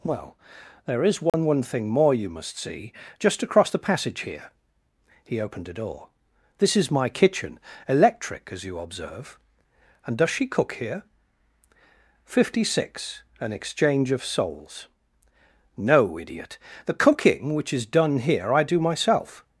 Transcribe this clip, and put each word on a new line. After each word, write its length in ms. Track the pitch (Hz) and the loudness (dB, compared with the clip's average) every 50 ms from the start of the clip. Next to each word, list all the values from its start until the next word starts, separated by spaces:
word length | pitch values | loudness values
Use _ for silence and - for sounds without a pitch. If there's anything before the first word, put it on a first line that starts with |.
| - | -4
"Well, 320 | 170 139 104 71 69 _ _ _ - - - - - - - _ | -4 -6 -6 -8 -16 _ _ _ -20 -20 -20 -20 -20 -20 -14 _
there 160 | - 123 120 151 | -4 -2 0 0
is 180 | 208 202 - | 0 0 0
one 240 | 156 165 151 160 160 | 2 2 2 4 4
one 160 | 151 147 139 | 2 2 2
thing 260 | 120 - - 120 107 | 0 -2 -4 -4 -2
more 260 | 107 110 139 156 147 135 | 0 4 4 6 6 4
you 160 | 117 104 90 | 2 -2 -6
must 280 | 82 80 - - - | -8 -10 -12 -12 -12
see, 340 | - - - 82 - 107 117 _ - - - - _ | -12 -10 -10 -10 -10 -12 -16 _ -18 -20 -20 -10 _
just 240 | - 202 - - 247 | 2 2 2 2 -4
across 260 | - - - - - | 4 4 4 4 4
the 160 | - 165 - | 0 -4 0
passage 360 | - 190 - - 120 95 - | -2 -2 0 -2 -6 -6 -6
here." 280 | - 107 80 73 - - _ _ _ _ _ _ _ _ _ _ _ _ _ _ _ | -10 -10 -10 -12 -14 -20 _ _ _ _ _ _ _ _ _ _ _ _ _ _ _
He 160 | - 123 110 | -8 -6 -6
opened 300 | 107 104 - 98 87 90 | -6 -6 -8 -12 -12 -10
a 40 | 85 | -10
door." 360 | 110 110 95 73 - - _ _ _ _ _ _ _ _ _ _ | -8 -8 -8 -10 -12 -16 _ _ _ _ _ _ _ _ _ _
This 180 | _ 202 190 - | _ 0 4 4
is 140 | 214 180 - | 2 2 2
my 180 | 156 135 127 | 2 0 0
kitchen, 520 | 120 - - 190 190 - - - 80 60 - _ - - - - | 0 2 4 4 4 4 -2 -10 -10 -12 -16 _ -20 -20 -16 -4
electric 640 | - 135 143 190 233 233 _ - - - - _ - | 0 4 6 6 6 4 _ -12 -12 -12 -12 _ -12
as 120 | 95 90 95 | -12 -10 -10
you 160 | 95 90 85 | -10 -10 -10
observe."" 580 | 85 82 85 85 80 76 - 113 139 - - _ _ _ _ _ _ _ _ _ _ _ _ _ _ | -10 -10 -10 -12 -12 -12 -12 -14 -16 -16 -20 _ _ _ _ _ _ _ _ _ _ _ _ _ _
And 100 | - 117 | -8 0
does 140 | 113 165 170 | 0 0 0
she 160 | - - 269 | 0 -4 -4
cook 260 | 262 - - - - - | -2 0 -2 -2 -2 -4
here?" 300 | - 123 110 135 196 - _ _ _ _ _ _ _ _ _ _ _ _ _ _ _ _ _ _ _ _ _ _ _ _ | -10 -8 -8 -8 -10 -12 _ _ _ _ _ _ _ _ _ _ _ _ _ _ _ _ _ _ _ _ _ _ _ _
Fifty 600 | _ - 247 240 - - 233 214 - - - - | _ 2 2 2 2 2 -2 -2 0 0 -2 -4
six 360 | - - - - - - - _ _ _ _ | -4 -10 -14 -14 -14 -16 -18 _ _ _ _
AN 140 | - 110 104 | -8 -8 -6
EXCHANGE 580 | - - - - - 156 147 139 139 139 127 | -8 -10 -12 -2 2 2 4 4 2 2 2
OF 140 | 135 127 - | 0 -4 -4
SOULS 600 | - - - 101 85 73 73 76 - - - - _ _ _ _ _ _ _ _ _ _ _ _ _ _ _ _ _ _ | -4 -2 -2 -2 -2 -6 -12 -16 -18 -18 -18 -20 _ _ _ _ _ _ _ _ _ _ _ _ _ _ _ _ _ _
''No, 400 | - 98 117 151 143 113 92 80 | -6 2 4 6 6 4 2 -2
idiot. 400 | 82 82 80 80 78 - - - - - - - - - | -10 -12 -12 -12 -12 -12 -14 -18 -20 -20 -20 -20 -10 -8
The 100 | - 160 | -8 -2
cooking 560 | - - 285 294 - - 190 - - 113 143 151 | 4 6 4 4 6 4 2 2 4 -4 -4 -4
which 180 | 151 147 - | -4 -4 -2
is 140 | 151 127 113 | -4 -4 -4
done 320 | 107 - 160 160 156 143 | 2 2 4 4 4 2
here 340 | 131 113 151 147 95 90 107 | 0 2 0 0 0 0 2
I 120 | 127 151 156 | 2 2 2
do 160 | 151 175 170 | 2 0 0
myself. 680 | 160 165 165 - - 226 220 - - - - - _ _ _ _ | 2 0 0 0 2 2 2 2 0 -6 -18 -20 _ _ _ _